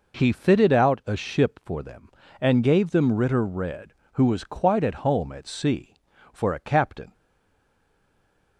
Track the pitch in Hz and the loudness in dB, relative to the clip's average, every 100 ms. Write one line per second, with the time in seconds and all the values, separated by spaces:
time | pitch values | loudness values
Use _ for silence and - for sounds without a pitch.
0 | _ - 127 113 - 202 208 127 131 135 | _ 0 0 2 2 4 4 4 2 0
1 | - 107 - - 131 - - 78 67 62 | -6 -8 -6 0 0 -2 -10 -10 -10 -18
2 | - _ - - 131 123 123 165 185 170 | -20 _ -20 -4 0 2 4 2 2 0
3 | 139 107 123 127 107 90 90 71 - _ | 2 0 0 0 -2 -4 -6 -8 -16 _
4 | _ - 127 104 - - 180 214 135 - | _ 0 0 0 -6 -2 0 0 -2 -4
5 | 139 127 76 69 - - 147 107 - _ | -2 -2 -4 -12 -16 -4 -2 -2 -8 _
6 | _ _ - - 104 78 - 147 139 - | _ _ -20 -6 -4 -4 -2 0 0 -8
7 | - _ _ _ _ _ _ _ _ _ | -20 _ _ _ _ _ _ _ _ _
8 | _ _ _ _ _ | _ _ _ _ _